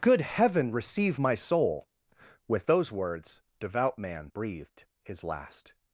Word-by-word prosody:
good 250 +1 +7
heaven 180 - +3
receive 170 - 0
my 130 -2 +3
soul!" 170 -1 +1 0.6
With - - 0
those 165 -5 +4
words 85 -5 -6 0.2
devout 125 +1 -1
man 85 -7 -9
breathed 100 -8 -9 0.2
his - - -12
last. - - -9
120 Hz, 130 wpm, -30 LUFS, -, 0.6 s, good